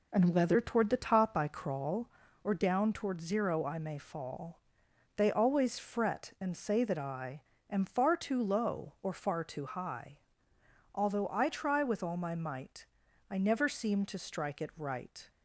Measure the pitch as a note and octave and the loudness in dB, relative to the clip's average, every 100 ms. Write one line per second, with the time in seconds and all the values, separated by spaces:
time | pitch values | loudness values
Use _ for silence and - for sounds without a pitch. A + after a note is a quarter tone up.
0 | _ G3+ F3 F3 E3+ D#3 - A#3 G#3+ B3+ | _ 4 6 6 6 4 4 2 4 0
1 | - A3+ A3 E3+ D3+ - D3+ C3+ C#3 G3+ | 4 4 6 0 -2 -4 -4 -2 -2 -4
2 | A#3+ _ - _ - G3 F#3+ F#3 G#3+ G#3+ | -6 _ -20 _ -4 0 2 2 0 -2
3 | G3+ F3 E3 G#3+ G3 D#3+ C#3+ D#3+ D#3 C#3+ | -4 -6 -2 0 0 0 -2 -4 -6 -8
4 | - E3 C3 C3+ E3 - _ _ _ _ | -10 -10 -8 -10 -12 -16 _ _ _ _
5 | _ - G#3 - A#3 C#4+ B3+ - - - | _ 2 2 4 4 4 2 -2 -8 -2
6 | A3 - - _ F#3 E3+ - G#3+ A3 E3 | -2 -2 -10 _ -6 -6 0 0 2 -2
7 | C#3 C3 B2+ D3 _ _ _ G3+ F#3+ - | -4 -6 -8 -10 _ _ _ -2 0 2
8 | C#4 E4+ - B3+ G#3 G3+ A3+ - D3 _ | 4 2 0 0 2 0 0 -4 -10 _
9 | G3 - G#3 E3 D#3+ - C#3 - F3+ A#2+ | -8 -4 -2 -2 -4 -8 -8 -8 -8 -8
10 | - D3 _ _ _ _ _ _ _ - | -12 -20 _ _ _ _ _ _ _ -2
11 | G#3 G3+ G3 G3+ C#4+ - D4 C#4+ C#4 G#3 | 0 0 -2 0 0 0 0 0 0 -2
12 | F3 F3 E3+ E3+ D#3+ C3 - - - _ | -2 -4 -4 -4 -6 -8 -10 -18 -20 _
13 | _ _ _ F#3+ G3 A3+ C#4+ - A3 G3+ | _ _ _ 0 2 4 2 0 0 0
14 | G3 F#3+ - - D3 - D3+ - D3 B2+ | 0 -6 -8 -4 -4 -4 -8 -6 -6 -6
15 | - - - _ | -8 -18 -20 _